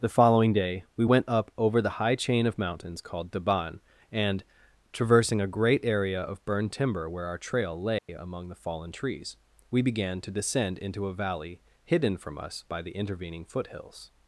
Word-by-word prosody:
The 115 - +1
following 115 -2 +7
day 95 -3 0
we 115 - +4
went 125 +2 +6
up 115 -4 +1
over 115 +1 +4
the 105 -3 -2
high 115 +4 +3
chain 120 -2 +2
of 115 - -1
mountains 85 -3 -5
called 85 0 -9
Daban 95 -3 -1 0.3
and, 100 -3 0 0.5
traversing 115 -2 +5
a 100 - 0
great 115 +8 +3
area 100 -5 +1
of 100 +1 -8
burned 105 0 -1
timber 105 - -2
where 85 +1 -6
our 85 0 -5
trail 85 -7 -3
lay 105 -4 -2
among 90 +1 -11
the 90 - -12
fallen 85 0 -8
trees, - - -6 0.4
we 125 - +5
began 105 -8 -1
to 100 - -10
descend 105 -1 0
into 100 0 -5
a 95 - -6
valley 90 -3 -5 0.2
hidden 140 - +2
from 75 -3 -11
us - - -9
by - - -5
the - - -11
intervening 90 -4 -6
foothills. - - -9
100 Hz, 185 wpm, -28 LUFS, 90-115 Hz, 0.5 s, following